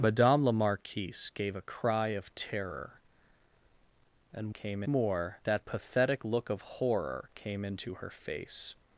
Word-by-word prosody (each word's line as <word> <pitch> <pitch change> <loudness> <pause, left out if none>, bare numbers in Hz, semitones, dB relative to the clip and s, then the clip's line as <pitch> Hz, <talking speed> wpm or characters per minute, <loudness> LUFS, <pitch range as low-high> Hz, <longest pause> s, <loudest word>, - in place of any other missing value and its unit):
Madame 120 +6 +8
la 125 - +6
Marquise 105 -3 0
gave 100 -1 -2
a 95 - -6
cry 110 +2 +1
of 100 -4 -4
terror, - - -4 1.4
and 110 -1 -6
came 100 -2 -5
more 100 -11 +1
that 105 -1 +1
pathetic 125 +4 +2
look 115 +2 0
of 105 - -2
horror - - -1
came 100 -1 -5
into 100 -2 -5
her - - -9
face. - - -4
105 Hz, 135 wpm, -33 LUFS, 100-115 Hz, 1.4 s, Madame